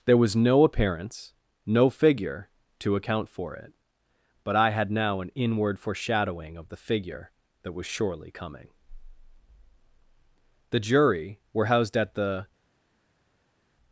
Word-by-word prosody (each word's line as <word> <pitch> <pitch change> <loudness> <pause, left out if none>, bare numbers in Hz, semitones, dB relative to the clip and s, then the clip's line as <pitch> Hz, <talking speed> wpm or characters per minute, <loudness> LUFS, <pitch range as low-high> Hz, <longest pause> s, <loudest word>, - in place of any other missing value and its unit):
There 125 -1 +7
was 115 -3 +3
no 125 +5 +6
appearance, 105 - -1 0.3
no 120 +5 +5
figure, 140 -9 +1 0.3
to 100 - -1
account 110 +2 -3
for - - -10
it; - - -19 0.7
but 100 - -3
I 110 +1 +5
had 105 -1 -1
now 105 -3 -1
an 90 - -10
inward 110 -6 -1
foreshadowing 95 -6 -3
of 85 +2 -17
the - - -14
figure 105 -6 -6 0.3
that - - -10
was - - -9
surely - - -5
coming. - - -15 2.0
The 120 - +1
Jury 110 -4 +2
were 110 0 0
housed 120 -1 +2
at 110 -2 0
the 100 -1 -3
110 Hz, 130 wpm, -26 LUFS, 100-120 Hz, 2.0 s, There